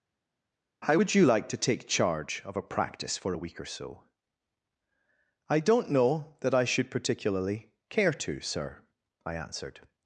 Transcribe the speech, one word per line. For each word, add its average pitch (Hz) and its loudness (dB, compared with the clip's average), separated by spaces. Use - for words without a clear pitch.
How 151 4
would 185 4
you 190 8
like 113 4
to 123 -6
take - -2
charge 80 0
of 98 -8
a 98 -2
practice - -4
for 95 -4
a 90 -4
week 82 -10
or 73 -10
so?" 67 -12
"I 151 2
don't 220 2
know 143 2
that 131 0
I 127 4
should 127 -2
particularly 104 -2
care 190 2
to, 69 -8
sir," 71 -8
I 85 -6
answered. - -12